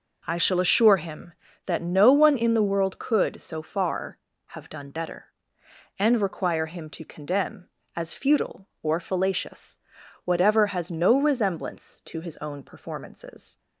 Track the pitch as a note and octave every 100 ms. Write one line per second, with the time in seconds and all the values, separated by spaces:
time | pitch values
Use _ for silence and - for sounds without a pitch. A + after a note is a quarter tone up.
0 | _ _ - E3+ - F3+ F3 - A3+ F#3+
1 | E3 D3+ F3 _ _ _ - F3 F3 F3+
2 | A3 C#4+ D4+ C#4+ A#3 A3+ G#3 G3 F#3+ -
3 | - A3 D#3 - - D#3+ - G3+ F3 A2
4 | C#3 - _ _ _ D#3+ D3 D#3 C#3 D#3
5 | E3 - - _ _ _ _ - _ -
6 | G#3 A#3+ G3 - F3+ D#3+ D#3 F3 D#3 -
7 | D#3 - - F#3+ C#3+ E3+ - _ _ -
8 | E3+ - C4+ D4 - - - _ D#3 E3
9 | - F3+ F#3+ F#3 - - - - _ -
10 | - - - - G3 G#3+ G#3 F#3 E3 E3
11 | F3+ C4+ D4 B3 G3+ E3+ C#3 - - -
12 | - E3 E3+ - D3+ C#3+ - - - D3+
13 | C3+ - - - - - _ _